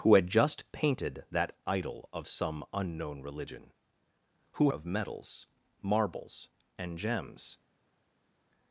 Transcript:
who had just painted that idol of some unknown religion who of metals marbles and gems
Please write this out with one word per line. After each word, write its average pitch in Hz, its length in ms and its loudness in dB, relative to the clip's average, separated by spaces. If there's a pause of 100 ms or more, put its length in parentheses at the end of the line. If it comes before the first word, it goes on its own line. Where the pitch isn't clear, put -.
who 110 140 10
had 95 100 8
just 110 460 2
painted 87 580 -2
that 85 240 0 (140)
idol 80 440 -2
of 82 160 -6
some 78 460 -4
unknown 80 480 -4
religion 71 500 -10 (840)
who 147 180 4
of 78 160 -2
metals 87 640 -6 (360)
marbles 101 680 0 (280)
and 87 200 -6
gems 85 580 -4 (1160)